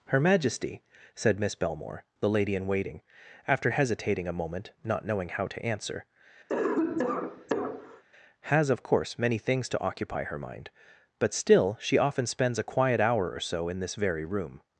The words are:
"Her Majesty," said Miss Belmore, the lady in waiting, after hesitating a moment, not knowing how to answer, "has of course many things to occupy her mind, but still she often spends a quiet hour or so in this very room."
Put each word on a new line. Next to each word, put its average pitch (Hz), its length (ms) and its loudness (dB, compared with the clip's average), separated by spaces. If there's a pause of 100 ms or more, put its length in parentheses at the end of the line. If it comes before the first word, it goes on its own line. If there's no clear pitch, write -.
"Her 135 140 2
Majesty," 151 640 2 (320)
said 101 260 2
Miss 101 140 0
Belmore, 78 520 -6 (160)
the 104 80 2
lady 104 260 2
in 95 100 -4
waiting, 98 360 -2 (460)
after 131 220 2
hesitating 107 580 0
a 87 60 -2
moment, 85 380 -6 (120)
not 110 220 -2
knowing 95 240 -2
how - 160 -2
to - 180 -8
answer, - 420 -6 (2500)
"has 147 180 4
of 127 140 2
course - 340 0
many 117 200 2
things 127 320 -2
to - 100 -2
occupy 90 460 -4
her 73 140 -8
mind, 64 300 -12 (500)
but 110 140 2
still 113 460 6
she - 180 2
often 131 300 2
spends 123 320 0
a 107 80 -4
quiet 131 320 2
hour 107 320 2
or - 80 -8
so 85 300 -4
in 90 100 -4
this 92 160 -4
very 87 300 0
room." 80 360 -6 (180)